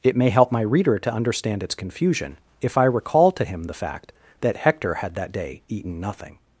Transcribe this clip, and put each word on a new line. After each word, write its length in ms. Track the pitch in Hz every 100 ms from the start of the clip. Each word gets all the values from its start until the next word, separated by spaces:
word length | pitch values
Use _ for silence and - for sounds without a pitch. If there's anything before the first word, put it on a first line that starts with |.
It 140 | 127 120
may 140 | 123
help 200 | 113 127
my 100 | 117
reader 360 | 107 147 180 101
to 160 | -
understand 480 | 113 117 - 113 101
its 140 | 92
confusion 640 | - 92 - 180 - 71 69 _ _
if 180 | 127 -
I 80 |
recall 460 | 131 120 - 156 180
to 120 | -
him 200 | - 90
the 80 | 82
fact 400 | - 82 73 - _ _ _
that 160 | 120 -
Hector 380 | 156 - 90
had 180 | 80 92
that 180 | 85 90
day 300 | 98 76 - _
eaten 300 | 107 90 85
nothing. 400 | 98 101 73 - _ _